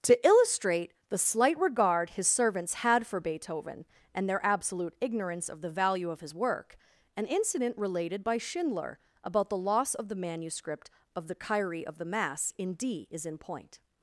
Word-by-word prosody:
To - - +8
illustrate 220 - +5 0.2
the 200 - -2
slight 255 - +5
regard 195 - +3
his 190 -4 -1
servants 195 -8 +3
had 235 0 +4
for 205 -5 -4
Beethoven 160 -1 -7 0.3
and 190 +1 -1
their 195 +1 -1
absolute 180 -4 0
ignorance 185 -9 -3
of 155 - -13
the 175 - -6
value 190 0 0
of 160 -2 -8
his 155 -2 -11
work, 245 +9 -3 0.4
an 210 +1 -4
incident 340 - 0
related 190 -1 -3
by 230 +2 0
Schindler 320 +7 -4 0.3
about 210 -1 0
the 200 - 0
loss 210 +8 +2
of - - -7
the 220 - -6
manuscript 165 -3 -7 0.3
of 180 -3 -7
the 180 - -7
Kyrie 190 -7 -2
of 160 +1 -12
the 170 - -6
Mass 215 +6 -1
in 185 -2 -4
D 250 +6 -5
is 165 0 -8
in 155 -1 -8
point. - - -13
195 Hz, 180 wpm, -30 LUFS, 170-230 Hz, 0.4 s, To